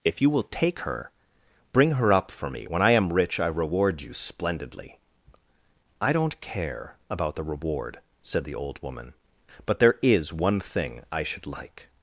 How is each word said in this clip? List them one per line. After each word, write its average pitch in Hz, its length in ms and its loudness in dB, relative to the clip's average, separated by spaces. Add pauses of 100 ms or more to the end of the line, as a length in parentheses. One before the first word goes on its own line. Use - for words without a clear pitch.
If - 180 -2
you 139 80 4
will 147 140 0
take - 360 -2
her, - 320 -8 (600)
bring 147 180 6
her 123 200 4
up 95 200 4
for - 180 -8
me, 60 180 -10
when 85 140 0
I 107 100 6
am 101 220 4
rich 90 260 2
I 85 80 2
reward 82 540 0
you - 120 -14
splendidly.' - 840 -8 (1040)
'I 123 120 2
don't 160 280 -2
care 69 540 -6 (140)
about 85 260 -2
the 85 80 -6
reward,' 76 560 -4 (220)
said 76 240 -2
the 71 100 -8
old 69 260 -8
woman, 64 320 -12 (520)
'but 104 140 0
there 120 220 6
is 98 320 4
one 95 280 0
thing 60 500 -6
I 80 120 -4
should 73 220 -8
like. 67 440 -14 (140)